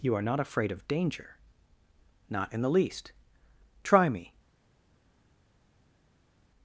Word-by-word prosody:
You 125 -5 +1
are 100 - -2
not 120 +7 -1
afraid 115 -7 -2
of 95 0 -11
danger?" 155 0 -3 0.9
"Not - - -4
in 110 - -5
the 130 +2 +1
least. 185 +2 +1 0.7
Try 190 -4 +7
me." 95 - -6
130 Hz, 110 wpm, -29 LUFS, 110-155 Hz, 0.9 s, Try